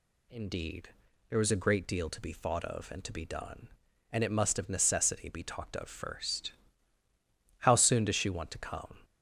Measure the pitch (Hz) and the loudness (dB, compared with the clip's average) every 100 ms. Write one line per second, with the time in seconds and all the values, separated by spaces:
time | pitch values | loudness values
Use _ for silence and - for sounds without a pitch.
0 | _ _ _ 120 101 92 80 - - - | _ _ _ -8 -4 -4 -4 -8 -14 -20
1 | _ _ _ 113 107 101 107 104 - 90 | _ _ _ 2 4 4 4 2 2 -2
2 | 78 - 80 - - 85 - - - 95 | -2 -4 -8 -4 -2 -2 -2 -8 -8 -10
3 | - - 80 73 - - - - _ _ | -8 -8 -6 -8 -8 -12 -16 -20 _ _
4 | _ 113 110 107 101 - 98 92 - 87 | _ 0 2 2 2 2 -2 2 2 4
5 | - - 85 82 - - - - - - | 2 0 -8 -8 -8 -8 -8 -8 -8 -8
6 | 50 50 - - - - _ _ _ _ | -8 -6 -4 -4 -6 -14 _ _ _ _
7 | _ _ _ _ _ _ - 120 - 120 | _ _ _ _ _ _ 6 8 8 6
8 | 104 - 104 85 78 - - 82 - - | 4 2 0 -2 -6 -8 -8 -8 -10 -16
9 | - _ | -20 _